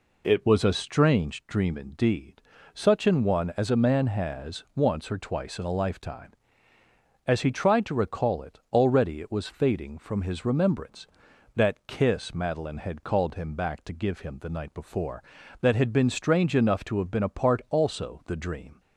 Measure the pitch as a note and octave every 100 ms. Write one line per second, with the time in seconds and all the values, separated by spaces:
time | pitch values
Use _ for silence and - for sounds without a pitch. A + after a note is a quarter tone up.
0 | _ _ - G2+ A2 G#2+ G#2 F2+ - -
1 | D3+ B2 D2+ - _ G#2+ F#2 D2 C#2 C#2+
2 | A#2 F2+ C2+ _ _ - - - - G#3+
3 | G#3 E3+ G2+ F2+ F2 - G#2 A#2+ A#2+ C3+
4 | C3 G2+ E2+ C2+ D2 - - - C#3 D#2+
5 | - G2+ - E2+ C2 - F2 F#2 F#2+ -
6 | - - - _ _ _ _ _ _ _
7 | _ _ - B2 C3+ - F#3+ A3+ G#3+ C3+
8 | G2 - B2 E2 - _ _ A#2 B2+ C3
9 | F#2+ D2+ E2+ G#2 - - C#3 F#2+ C#2+ D2+
10 | - G#2 F#2 F2+ A#2+ C3+ F#3+ D#3+ - -
11 | - _ _ _ _ - G#2 - - -
12 | C3 F#2 - E2+ F2 D#2+ D#2 D#2 F#2+ D#2
13 | - G2+ F2 F2+ D#2+ D2+ F2 D2+ - E2
14 | G#2 F2+ D#2+ C#2 E2+ E2 D2 - - G2+
15 | D#2 A#1+ - - - - B2 A#2 B2+ B2
16 | B2+ - - E3 E3+ C3 A2 F#2+ - G2+
17 | F#2 G#2+ G2+ - B2+ B2 - D#3 D#3 -
18 | - - - E2+ F2 D2 B1+ C#2+ _